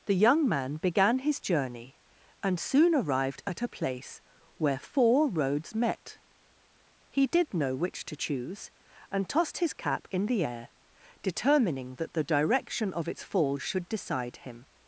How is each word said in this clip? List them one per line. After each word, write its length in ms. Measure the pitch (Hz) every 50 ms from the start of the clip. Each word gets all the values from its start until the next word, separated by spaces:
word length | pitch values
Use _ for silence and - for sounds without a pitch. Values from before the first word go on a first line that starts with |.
| _
The 100 | - 202
young 340 | 180 202 226 285 330 311 233
man 280 | 165 139 131 131 147
began 420 | 156 - - - 202 190 214 247 262
his 200 | 262 302 285 -
journey 600 | - - 180 147 135 123 120 117 117 127 - _ _ _ _ _ _ _ _ _
and 180 | - 196 185 170
soon 360 | - - - 277 330 349 330
arrived 480 | 285 185 147 135 131 135 135 135 - _
at 160 | - 180 -
a 60 | 233
place 520 | - - - 170 135 127 127 - - - - _ _ _ _ - _ _
where 220 | _ 165 143 135 123
four 500 | - - - 285 247 226 240 277 311 269
roads 460 | 185 160 139 135 143 151 165 - -
met. 440 | 220 240 208 - _ _ - - - _ _ _ _ _ _ _ _ _ _ _ _ _ _ _ _ _ _
He 180 | - 277 269
did 260 | 254 - 339 339 _ -
know 220 | 165 147 131 131
which 300 | 131 165 185 - - -
to 100 | - -
choose, 560 | - - - 147 127 120 143 196 - - - _ _ _ _ - - - _
and 180 | - 196 196 -
tossed 300 | - 294 339 - - -
his 140 | 349 294 -
cap 340 | - - 151 135 - - -
in 160 | - 180 202
the 180 | 208 254 214
air, 280 | 160 123 120 117 117 - _ _ _ _ _ _ - - - _
determining 760 | - 190 175 - - 262 294 294 240 190 139 131 127 127 127
that 180 | - 165 - -
the 100 | 165 143
direction 680 | - 160 143 151 165 226 - - - - - 220 190 -
of 160 | 170 156 165
its 140 | - - -
fall 340 | - - 190 156 143 139
should 320 | 139 - - - 185 175 _
decide 480 | - 208 - - 165 131 123 123 -
him. 300 | - - 139 117 117 127 _ _ _ _